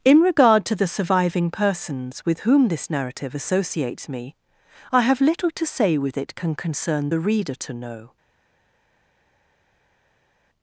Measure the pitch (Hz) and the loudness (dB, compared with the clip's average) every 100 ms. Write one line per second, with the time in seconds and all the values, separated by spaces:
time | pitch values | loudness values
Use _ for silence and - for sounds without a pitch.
0 | 262 302 359 330 240 214 180 202 185 - | 6 6 6 6 6 6 2 -2 -2 -2
1 | 180 185 180 175 170 - 208 180 - 135 | 0 2 2 0 -2 0 -2 -2 -6 -8
2 | 127 - - 160 214 285 247 156 - 151 | -8 -6 -4 -2 4 4 4 0 -4 -4
3 | 127 - 131 139 - 190 185 170 127 - | -4 -8 -8 -8 -2 -2 -2 -4 -4 -6
4 | - 127 123 - _ _ _ - - 254 | -10 -8 -10 -16 _ _ _ -20 0 2
5 | 233 262 277 339 349 - 320 - 202 151 | 2 2 2 2 -4 -2 -6 0 0 2
6 | 135 135 - - 165 151 170 147 - 151 | -2 -4 -8 -6 -4 -4 -6 -6 -4 -2
7 | 143 165 180 220 190 127 - 120 120 117 | -2 -2 0 0 -2 -8 -10 -10 -10 -12
8 | 113 _ _ _ _ _ _ _ _ _ | -16 _ _ _ _ _ _ _ _ _
9 | _ _ _ _ _ _ _ _ _ _ | _ _ _ _ _ _ _ _ _ _
10 | _ _ _ _ _ _ | _ _ _ _ _ _